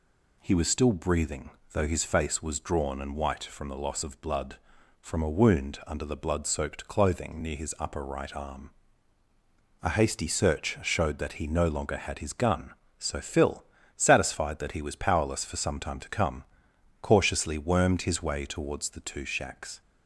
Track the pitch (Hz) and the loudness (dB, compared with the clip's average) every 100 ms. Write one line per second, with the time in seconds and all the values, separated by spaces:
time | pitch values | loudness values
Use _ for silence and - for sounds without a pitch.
0 | _ _ _ _ - 90 82 - 127 90 | _ _ _ _ 2 4 4 4 4 4
1 | 90 87 73 69 62 - _ 82 76 80 | 2 2 2 -4 -14 -20 _ -2 0 -2
2 | - 87 73 - 80 71 - 85 71 67 | 2 2 2 -2 -4 -8 -2 0 0 -4
3 | 69 71 73 - - - 71 67 71 - | -6 -2 -2 -2 -10 -10 -10 -6 -6 -4
4 | 80 - 78 71 67 - _ - _ _ | -8 -8 -4 -4 -4 -14 _ -20 _ _
5 | - 82 78 80 117 82 69 65 - 80 | -6 -2 -2 6 6 6 2 -10 -8 -8
6 | 76 71 80 73 - - 73 - - - | -6 -6 -2 -2 -2 -2 -2 -6 -6 4
7 | 98 85 71 76 80 73 78 - 73 73 | 4 2 -6 -8 -6 -6 -8 -6 -6 -6
8 | 67 69 69 73 71 67 69 _ _ _ | -6 -8 -8 -8 -10 -12 -18 _ _ _
9 | _ _ _ _ _ _ _ _ 95 104 | _ _ _ _ _ _ _ _ -2 4
10 | 110 - 82 - 95 73 - - - - | 2 2 -4 4 4 4 -2 -6 -2 2
11 | 78 71 71 - 78 80 85 73 71 71 | 0 0 -6 -4 0 2 2 2 -4 -6
12 | - 71 76 - 120 90 65 - _ _ | -8 -8 -10 0 0 0 -4 -20 _ _
13 | - 71 - 165 147 - _ _ _ - | -8 -6 0 4 4 2 _ _ _ -2
14 | - 127 - - 76 76 73 82 73 - | 6 6 6 -2 -4 -2 -6 -6 -6 -2
15 | - 87 69 67 - 90 - 71 - 69 | 4 4 2 -4 -8 -4 -4 -4 -6 -8
16 | - - 85 64 - _ _ _ _ _ | -8 -2 -2 -2 -16 _ _ _ _ _
17 | - 107 - 80 82 78 73 90 92 90 | 6 6 6 0 -4 -4 2 4 6 4
18 | - 82 78 71 69 - 71 71 - - | 0 -2 -2 -4 -6 -6 -6 -6 -6 -8
19 | - 73 67 - 67 - - - _ _ | -10 -10 -6 -6 -8 -12 -16 -16 _ _